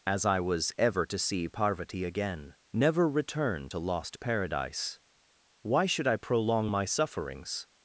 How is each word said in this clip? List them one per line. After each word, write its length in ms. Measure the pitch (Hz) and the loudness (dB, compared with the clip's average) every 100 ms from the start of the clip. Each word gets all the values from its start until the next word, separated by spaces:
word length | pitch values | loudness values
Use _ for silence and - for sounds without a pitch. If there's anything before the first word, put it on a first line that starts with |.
As 200 | - 98 | 0 2
I 140 | 104 95 | 2 2
was 340 | 90 85 82 - | 2 2 0 2
ever 280 | 120 92 | 2 4
to 120 | 82 98 | 0 0
see 300 | - 95 82 | -2 0 -2
Parvati 580 | - 104 90 85 95 | 0 0 0 -6 -4
again 500 | 90 87 101 85 71 - _ | -4 -2 -2 -4 -10 -18 _
never 340 | 110 147 165 165 | 2 4 4 2
return 640 | 143 143 151 139 82 67 | 2 -2 -2 -2 -2 -4
to 120 | 87 | -4
lost 400 | 87 85 - - | -2 -2 -4 -8
paradise 840 | 120 113 90 76 67 - - - _ _ _ _ _ _ | -2 -2 0 -2 -4 -6 -8 -10 _ _ _ _ _ _
why 220 | 104 120 190 | 0 0 2
should 200 | - 131 | 0 0
I 80 | |
prolong 540 | 110 - 120 110 113 107 | 0 2 2 4 2 2
my 180 | 101 | 0
sufferings? 800 | 98 - 156 - 73 67 - - - _ | 0 0 0 -2 -6 -8 -10 -12 -12 _